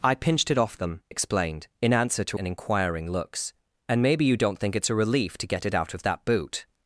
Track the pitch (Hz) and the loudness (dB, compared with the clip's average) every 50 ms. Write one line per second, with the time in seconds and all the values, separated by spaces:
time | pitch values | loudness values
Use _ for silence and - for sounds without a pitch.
0 | - 131 135 - - 170 160 151 - - 151 127 117 107 - - 92 85 82 85 | 2 2 0 2 0 0 0 0 0 0 2 2 2 0 -2 -6 -6 -6 -6 -8
1 | _ _ - - - _ 107 95 87 80 78 76 - _ _ _ - 117 120 117 | _ _ -6 -6 -4 _ 0 0 0 0 -4 -8 -12 _ _ _ 2 4 4 4
2 | 120 123 - - 98 - - 98 95 90 90 - - - 107 98 95 90 82 80 | 2 0 0 -2 -2 -4 -4 -4 -4 -4 -6 -6 -4 -2 0 0 0 0 -2 -4
3 | 80 85 90 90 - _ - - - - _ _ _ _ _ _ _ - 120 120 | -4 -4 -4 -4 -4 _ -8 -8 -8 -8 _ _ _ _ _ _ _ 0 2 4
4 | 120 135 156 156 156 131 123 107 113 101 98 - - 104 90 107 - - 117 107 | 4 4 4 4 4 2 4 4 2 0 0 0 -2 0 0 0 0 0 2 2
5 | 110 110 123 143 107 87 - - - 95 98 90 - 104 98 87 80 - - 87 | 2 2 2 0 0 -2 -6 -10 -6 -4 -4 -2 -2 0 0 0 -2 -2 -6 -4
6 | - 98 87 - _ - 117 98 73 - - - - _ _ _ _ | -2 -2 -2 -2 _ 0 0 0 0 -4 -10 -12 -12 _ _ _ _